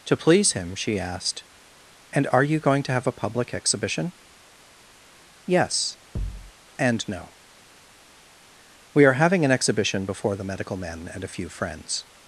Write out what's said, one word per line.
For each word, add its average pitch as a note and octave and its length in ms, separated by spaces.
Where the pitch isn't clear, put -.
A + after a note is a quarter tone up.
To C3+ 120
please G3 360
him, F2+ 220
she G#2 240
asked: F2+ 440
"And C#3+ 160
are B2+ 160
you D3+ 160
going C#3 240
to - 80
have B2+ 140
a B2+ 140
public A#2 340
exhibition?" G#2+ 600
"Yes, - 520
and A#2+ 300
no. E2+ 240
We D3 100
are C3 100
having E3+ 300
an C3+ 80
exhibition G#2 540
before G2 300
the F#2+ 80
medical F#2+ 320
men E2+ 320
and F#2 160
a - 100
few E2+ 160
friends." - 560